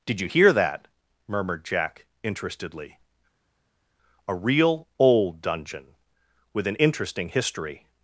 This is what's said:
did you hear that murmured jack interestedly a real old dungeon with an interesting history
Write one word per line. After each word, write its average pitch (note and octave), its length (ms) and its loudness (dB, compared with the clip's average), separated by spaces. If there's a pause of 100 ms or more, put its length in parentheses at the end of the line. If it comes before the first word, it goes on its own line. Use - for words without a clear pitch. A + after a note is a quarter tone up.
did A2 120 -4
you F#2 80 -4
hear F3 280 6
that E2+ 340 0 (400)
murmured F#2 380 -4
jack E2+ 420 -4 (160)
interestedly E2 760 -10 (1300)
a F#2+ 80 -4
real D#3 500 0 (140)
old G#2 420 4
dungeon D#2 540 -8 (580)
with F#2+ 140 -2
an G2+ 80 -4
interesting G#2+ 560 -2
history D#2+ 600 -6 (160)